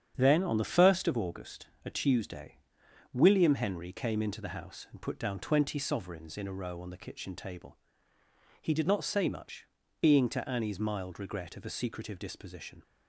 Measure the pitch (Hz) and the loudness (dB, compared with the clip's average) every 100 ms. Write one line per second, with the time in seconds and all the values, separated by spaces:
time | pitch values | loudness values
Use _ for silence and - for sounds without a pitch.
0 | _ - 131 160 190 113 107 - 185 180 | _ 2 4 6 4 0 2 6 6 6
1 | - 123 90 - - - - _ - - | 0 0 -2 -4 -14 -16 -20 _ -8 -2
2 | 143 123 - 71 73 _ _ _ _ - | 2 2 0 -10 -12 _ _ _ _ -20
3 | _ 123 170 202 165 131 110 87 87 - | _ 6 6 8 6 4 0 -2 -8 -4
4 | 117 110 107 98 98 85 85 - - 131 | -2 0 -2 -4 -6 -8 -10 -16 -16 -8
5 | - - 110 98 - 151 143 143 - 135 | -8 -4 -6 -6 0 0 2 -2 -4 -4
6 | 90 80 80 104 98 95 90 87 90 90 | -4 -10 -10 -8 -6 -4 -6 -6 -8 -10
7 | - - - 90 98 90 69 - _ _ | -12 -10 -10 -8 -10 -10 -14 -20 _ _
8 | _ _ _ _ _ _ - 151 151 202 | _ _ _ _ _ _ -2 0 2 0
9 | - 202 165 85 - - - _ _ _ | 0 0 0 -2 -10 -18 -20 _ _ _
10 | 156 147 123 131 - 123 110 92 104 104 | 6 6 6 0 -2 -2 -2 -2 -2 -2
11 | 92 87 98 101 85 - - - 120 - | -4 -8 -6 -6 -6 -10 -10 -6 -6 -6
12 | 107 95 98 - 92 87 - - _ _ | -10 -8 -10 -10 -14 -12 -14 -16 _ _